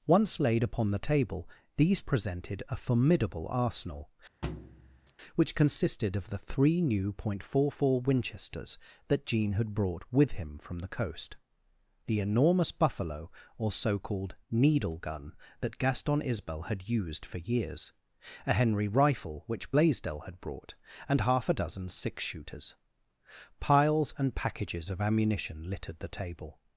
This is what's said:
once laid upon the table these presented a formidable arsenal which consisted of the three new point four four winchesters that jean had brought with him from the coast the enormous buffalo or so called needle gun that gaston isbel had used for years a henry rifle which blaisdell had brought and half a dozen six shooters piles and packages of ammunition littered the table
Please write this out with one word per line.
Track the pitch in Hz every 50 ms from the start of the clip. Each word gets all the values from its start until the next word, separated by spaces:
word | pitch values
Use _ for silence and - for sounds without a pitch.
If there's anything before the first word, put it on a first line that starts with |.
| _
once | - 165 202 220 190 - -
laid | 151 117 113 117 117
upon | 113 - - 113 101
the | 101 104
table | - - 151 147 123 - 85 87 - - - - _ _ _
these | - 147 180 196 165
presented | - - 139 117 - 101 87 90 - - 101 98 - -
a | -
formidable | - - - 123 120 127 151 175 147 117 92 - 82 80 -
arsenal | - 127 120 117 - - - 90 73 73 71 - _ _ - - _ _ - - - - - - - - - - - _ _ - _ - - - _
which | - 160 - -
consisted | - 143 147 - - - - - - 113 98 92
of | 101 92 -
the | 101 -
three | - - - 135 135 151 165 180
new | 175 139 110 98 95 104
point | 101 - - 110 101 98 -
four | - - 135 143 147
four | - - 139 135 131 127
winchesters | 123 139 135 127 113 - - - - - - - - - - - - - - _ _ _
that | 143 139 -
jean | - 117 110 107 104
had | 101 98 117 107 101
brought | 107 101 92 87 80 - -
with | 120 135 147 139
him | - - 82 76 76 73
from | - - 90 87
the | 85 -
coast | - - 113 78 76 - - - - - _ _ _ _ _ _ _ _ _ _ _ _ _
the | - 110 104
enormous | 98 101 104 117 139 170 180 185 170 -
buffalo | - _ 165 135 - - 95 80 76 76 80 - - - - - _
or | - 113 110
so | - - - 113 101 98
called | - - 107 95 95 92 - - _ _
needle | 117 117 131 151 151 143 107 87 80 80
gun | - 85 78 76 69 78 - - - - - _
that | - 113 - _
gaston | 127 135 127 - - 151 147 147
isbel | - 131 117 - - - 80 80
had | 85 - 110 92 92 104
used | 120 113 95 82 80 - -
for | - - 90
years | 82 104 120 123 95 76 76 73 - - _ _ _ _ _ _ - - - - -
a | 147
henry | 123 95 123 113 107 101 104 101
rifle | 101 131 143 147 143 - - 85 76 73 -
which | - 113 101 - -
blaisdell | - 143 165 165 131 - - 82 76 76
had | - - 85 -
brought | - 80 69 - _ - - _ _ - - - -
and | - 139 127
half | 101 123 127 131 - -
a | -
dozen | - 87 85 - 95 92 90
six | - - - 117 - - -
shooters | - - 80 73 - - 73 - - - _ _ _ _ _ _ _ _ _ _ _ - - - _ _ _
piles | - - 143 143 147 151 151 156 151 - -
and | - 151 135 -
packages | - - 120 - - 107 - - 87 80 95
of | 95 87
ammunition | 104 107 110 110 110 110 107 98 - - 82 78 80 90
littered | 98 - - - 80 _
the | - 82
table | - - 98 87 85 - 87 76 - _ _ _ _